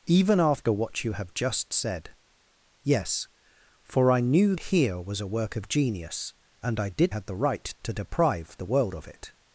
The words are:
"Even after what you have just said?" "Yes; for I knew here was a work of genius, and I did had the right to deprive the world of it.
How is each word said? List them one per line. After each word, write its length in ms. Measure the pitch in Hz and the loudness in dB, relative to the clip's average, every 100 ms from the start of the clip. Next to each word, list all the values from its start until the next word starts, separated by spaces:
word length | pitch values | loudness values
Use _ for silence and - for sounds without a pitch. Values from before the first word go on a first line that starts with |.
| - | 4
"Even 320 | 175 190 196 | 4 6 4
after 340 | 160 143 - | 4 2 0
what 300 | 101 110 - | 0 -2 -4
you 100 | 113 | -6
have 200 | 98 92 | -6 -8
just 380 | - 127 - - | -4 0 0 2
said?" 400 | - 117 87 - - _ _ _ _ _ _ | 0 0 -4 -10 -20 _ _ _ _ _ _
"Yes; 460 | 139 127 90 - - _ _ _ _ _ | 0 0 0 -4 -4 _ _ _ _ _
for 280 | - 131 127 | -4 2 4
I 80 | 127 | 4
knew 360 | 123 151 208 185 | 4 4 4 0
here 400 | - 185 123 90 | 0 2 2 -2
was 200 | 87 101 | -6 -6
a 60 | 101 | -4
work 300 | 113 107 110 | -4 -2 -6
of 120 | - | -2
genius, 680 | 147 135 95 80 - - _ _ _ | 0 0 -2 -6 -8 -8 _ _ _
and 160 | 120 110 | -4 -2
I 100 | 101 | -4
did 260 | - 175 | 0 0
had 180 | 107 - | 0 -6
the 80 | |
right 400 | 95 139 110 - - | -2 -2 -2 -8 -8
to 100 | - | -6
deprive 640 | 104 95 - 160 92 80 - | -6 -4 0 0 0 -8 -12
the 80 | |
world 300 | 92 131 107 | -2 0 0
of 140 | 80 - | -4 -14
it. 240 | - - _ _ | -18 -20 _ _